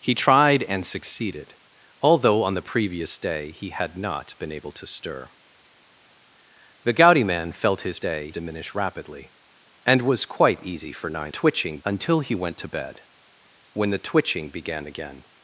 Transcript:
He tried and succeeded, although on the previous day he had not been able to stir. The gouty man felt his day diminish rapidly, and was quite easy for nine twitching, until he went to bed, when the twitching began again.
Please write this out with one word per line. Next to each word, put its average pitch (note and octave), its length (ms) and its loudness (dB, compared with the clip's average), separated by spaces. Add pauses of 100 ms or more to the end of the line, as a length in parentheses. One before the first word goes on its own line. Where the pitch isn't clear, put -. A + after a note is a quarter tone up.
He B2 140 2
tried C#3 480 6
and F#2+ 200 -2
succeeded, F#2 680 -6 (480)
although A#2+ 420 6
on F#2+ 120 0
the F2+ 80 -2
previous F2+ 560 -2
day D#2 320 -4
he G2 180 -10
had E2+ 260 -4
not F2 440 -6
been D#2+ 120 -8
able D2+ 220 -10
to - 140 -12
stir. C2+ 420 -10 (1500)
The A#2+ 100 2
gouty E3 300 8
man E2+ 280 0
felt G2 300 0
his F2+ 180 -6
day D#2 340 -4
diminish D#2+ 420 -10
rapidly, D2+ 560 -8 (540)
and B2+ 160 6
was B2 240 0
quite B2 360 2
easy D#2 300 -8
for D#2+ 180 -8
nine D#2 240 -6
twitching, D#2 560 -2
until G#2 360 0
he B2+ 140 -4
went F2+ 240 -4
to - 100 -10
bed, C#2 340 -10 (720)
when G#2 160 0
the G2 80 -2
twitching F2+ 520 0
began D#2 360 -8
again. C#2+ 380 -12 (200)